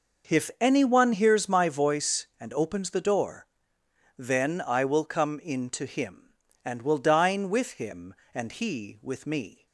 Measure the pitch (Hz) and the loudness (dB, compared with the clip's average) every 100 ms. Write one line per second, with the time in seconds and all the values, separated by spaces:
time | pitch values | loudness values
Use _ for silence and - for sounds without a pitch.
0 | _ _ - 160 - - 254 277 269 247 | _ _ 0 0 0 0 2 4 4 4
1 | 247 196 220 214 - 185 175 139 147 147 | 4 4 4 4 4 2 2 2 0 2
2 | - - - _ 117 127 160 202 185 190 | -2 -4 -8 _ -6 -2 -2 -2 -4 -2
3 | 202 196 104 - - _ _ _ _ _ | 0 2 0 -6 -20 _ _ _ _ _
4 | _ - 123 131 139 175 - 123 135 151 | _ -16 -2 0 0 -2 -2 0 2 0
5 | 156 175 151 147 - 131 123 - 135 - | 0 -2 -2 -4 -6 -6 -6 -8 -8 -6
6 | 110 90 _ _ _ _ - 120 127 151 | -6 -8 _ _ _ _ -10 -6 -2 2
7 | 151 156 180 196 196 226 247 - 110 87 | 4 4 4 0 -2 -2 -2 -8 -10 -10
8 | 90 - _ 127 117 - 226 135 104 107 | -16 -18 _ -10 -8 -6 -6 -6 -10 -14
9 | 131 127 147 151 95 - _ | -10 -10 -6 -6 -8 -16 _